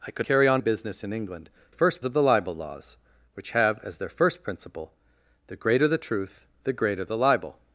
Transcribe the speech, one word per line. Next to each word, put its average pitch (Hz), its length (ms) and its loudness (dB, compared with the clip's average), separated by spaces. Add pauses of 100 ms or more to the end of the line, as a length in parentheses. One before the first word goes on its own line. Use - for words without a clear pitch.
I - 60 -10
could - 160 -4
carry 135 240 4
on 131 140 2
business 110 460 -2
in 101 100 -8
England, 90 380 -10 (180)
first - 360 0
of 127 80 -4
the 147 100 2
libel 104 320 2
laws, 73 420 -12 (380)
which - 160 -14
have 110 320 2
as 95 160 -12
their 95 100 -6
first - 360 -2
principle - 480 -10 (560)
"the 98 80 -12
greater 127 320 4
the 156 100 2
truth, - 480 -6 (160)
the 135 100 -2
greater 101 320 -2
the 107 120 -4
libel". 117 420 2 (160)